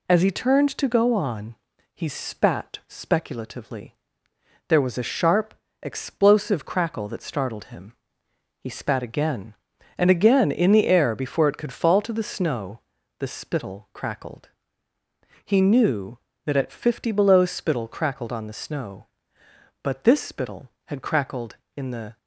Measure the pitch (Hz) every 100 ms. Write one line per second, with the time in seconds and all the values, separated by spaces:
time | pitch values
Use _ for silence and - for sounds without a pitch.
0 | - 180 190 185 247 269 285 - 262 233
1 | 240 226 139 110 107 - _ _ _ _
2 | 156 - - - 190 139 - - _ -
3 | - 160 - 120 110 127 110 110 110 _
4 | _ _ _ _ _ _ _ 156 131 123
5 | 120 - 165 202 208 _ _ _ - -
6 | - _ 202 208 - 160 - - 170 -
7 | 104 113 - 151 135 107 - 98 98 _
8 | _ _ _ _ _ _ 131 - - 131
9 | 120 147 156 120 92 - _ _ _ -
10 | 180 175 214 277 170 - 180 214 - 180
11 | 131 110 131 - 151 147 135 - 165 190
12 | 208 220 214 - 175 123 95 110 _ _
13 | _ _ 131 - - 160 113 95 _ -
14 | 123 107 - - _ _ _ _ _ _
15 | _ _ _ _ - 196 190 240 202 107
16 | 95 120 _ _ - 139 123 - 240 233
17 | 233 208 202 185 180 - - 127 113 -
18 | 151 131 113 117 107 107 - 147 110 101
19 | - _ _ _ _ _ _ _ 139 135
20 | - 294 - - 120 98 - _ _ 139
21 | - 156 135 127 117 - _ - 131 120
22 | 110 -